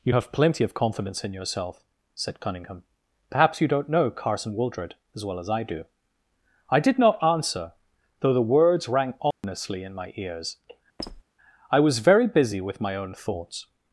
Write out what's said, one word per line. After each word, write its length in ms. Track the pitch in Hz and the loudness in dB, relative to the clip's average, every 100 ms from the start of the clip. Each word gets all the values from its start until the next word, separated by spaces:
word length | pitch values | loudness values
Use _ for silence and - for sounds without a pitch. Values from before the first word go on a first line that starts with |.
"You 100 | 127 | 2
have 200 | 123 - | 0 -2
plenty 320 | - 160 156 | 0 0 2
of 100 | 113 | -2
confidence 520 | - 117 107 98 95 | 0 -2 -2 -8 -8
in 80 | 104 | -10
yourself," 500 | 95 92 - 90 - _ _ _ | -8 -8 -6 -8 -10 _ _ _
said 240 | - - - | -10 -10 -6
Cunningham. 460 | 107 90 87 92 _ _ _ _ _ | -8 -8 -12 -16 _ _ _ _ _
"Perhaps 280 | 131 156 - | 2 2 4
you 80 | 147 | 0
don't 240 | 143 143 | 0 0
know 220 | 160 131 | 0 0
Carson 420 | - 117 104 113 | -2 -4 -4 -4
Wildred 400 | 104 123 - 87 - _ 107 | -4 -4 -4 -12 -14 _ -10
as 100 | 101 | -8
well 140 | 90 | -8
as 100 | 87 | -4
I 140 | 113 | -4
do." 220 | 113 80 - _ _ _ _ _ _ _ _ | -4 -8 -10 _ _ _ _ _ _ _ _
I 100 | 135 | 2
did 200 | 269 254 | 4 6
not 220 | 233 - | 4 4
answer, 480 | 160 165 - - 82 _ _ _ _ _ | 2 2 -2 -6 -8 _ _ _ _ _
though 140 | 135 | 2
the 180 | 127 113 | 4 4
words 360 | 143 170 175 - | 6 6 4 0
rang 280 | 131 131 - | -2 -2 -2
ominously 600 | 147 - 98 92 - 95 | -4 -4 -8 -8 -8 -8
in 140 | 95 95 | -8 -12
my 180 | 90 - | -12 -8
ears. 420 | 92 85 82 - _ - _ _ - - _ _ _ _ _ | -8 -8 -10 -12 _ -20 _ _ -12 -12 _ _ _ _ _
I 80 | 139 | 4
was 200 | 151 117 | 4 4
very 280 | 110 208 247 | 6 6 6
busy 320 | 160 123 98 | 4 2 0
with 220 | 95 - | -6 -4
my 120 | 98 | -4
own 200 | 98 95 | -4 -8
thoughts. 540 | 95 - 90 85 - - _ _ | -8 -8 -6 -8 -14 -16 _ _